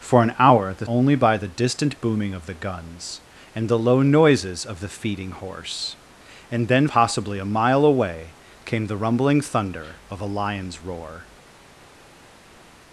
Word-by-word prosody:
For 125 -2 +4
an 115 +1 0
hour 115 -7 +6
the 105 +3 -10
only 125 +5 +3
by 110 -4 +3
the 105 0 -8
distant 125 - -2
booming 105 -4 -3
of 90 -3 -13
the 95 - -11
guns 85 -1 -11 0.3
and 110 +1 -4
the 120 0 +2
low 125 +3 +3
noises 135 - +4
of 105 -6 -12
the 100 - -9
feeding 100 -4 -7
horse 90 - -8 0.5
and 120 -1 -3
then, 130 +4 +4
possibly 115 -6 0
a 95 - -8
mile 120 +7 +2
away, 85 - +1 0.3
came 110 -2 -4
the 105 0 -6
rumbling 120 +7 +1
thunder 85 - -6
of 100 - -12
a 105 - -7
lion's 100 -5 -6
roar. 85 -2 -13
110 Hz, 160 wpm, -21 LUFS, 95-125 Hz, 0.5 s, hour